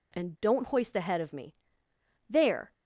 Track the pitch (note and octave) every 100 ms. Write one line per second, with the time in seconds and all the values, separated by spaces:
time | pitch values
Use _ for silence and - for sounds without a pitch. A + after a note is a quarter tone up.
0 | _ F3+ F3 D#3 G#3+ C4+ C4 C4+ A#3 G3
1 | E3+ F3 D#3 C#3+ D3 _ _ _ _ _
2 | _ _ _ C4+ C#4+ D3 G#2+ _